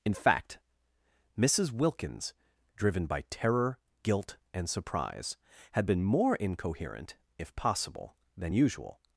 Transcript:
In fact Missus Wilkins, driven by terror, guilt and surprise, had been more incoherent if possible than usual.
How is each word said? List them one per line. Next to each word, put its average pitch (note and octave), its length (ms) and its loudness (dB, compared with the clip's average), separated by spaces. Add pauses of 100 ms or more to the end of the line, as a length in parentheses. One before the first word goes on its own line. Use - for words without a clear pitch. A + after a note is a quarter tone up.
In G#2+ 80 4
fact - 480 2 (760)
Missus C#3 360 2
Wilkins, A2 600 -2 (420)
driven F#2 300 2
by D2 240 -4
terror, B2 480 0 (260)
guilt G2+ 340 0 (160)
and F2 160 -4
surprise, - 680 -6 (340)
had G#2 140 0
been F#2 180 4
more F#3+ 320 4
incoherent E2 800 -4 (220)
if - 180 -10
possible - 600 -4 (200)
than F2 180 -4
usual. G2 480 0 (160)